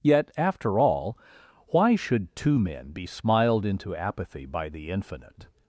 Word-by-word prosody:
Yet, 150 0 +4
after 185 +5 0
all, - - +2 0.5
why 230 +1 +5
should 115 - -2
two 145 -2 +2
men 80 - -3
be 90 +2 -10
smiled 110 +1 +2
into 95 -3 -4
apathy 65 - -7
by 75 +3 -6
the 80 +1 -12
Infinite? 95 +1 -9
105 Hz, 150 wpm, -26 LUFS, -, 0.5 s, why